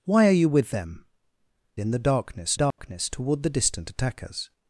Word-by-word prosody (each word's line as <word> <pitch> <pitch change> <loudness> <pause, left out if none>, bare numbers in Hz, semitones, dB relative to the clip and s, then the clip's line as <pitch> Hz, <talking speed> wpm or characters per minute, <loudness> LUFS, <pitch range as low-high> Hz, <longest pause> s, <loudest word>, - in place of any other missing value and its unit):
"Why 210 +3 +6
are 190 -3 +6
you 165 -1 +5
with 145 -1 +2
them?" 85 -6 -8 0.7
In 105 +2 -3
the 125 +2 -1
darkness 120 -10 0
darkness 135 - -2
toward 140 +3 -3
the 165 -1 -1
distant 105 - 0
attackers. 130 -3 -6
130 Hz, 165 wpm, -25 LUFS, 105-150 Hz, 0.7 s, Why